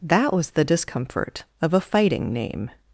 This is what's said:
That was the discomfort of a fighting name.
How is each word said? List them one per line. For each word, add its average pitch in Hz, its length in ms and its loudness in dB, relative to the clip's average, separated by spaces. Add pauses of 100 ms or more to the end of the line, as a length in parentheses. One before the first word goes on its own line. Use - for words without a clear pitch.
That 190 300 2
was 175 180 -2
the 156 140 2
discomfort - 800 -2 (160)
of 165 140 2
a 190 60 4
fighting 202 520 0
name. 113 380 -6 (240)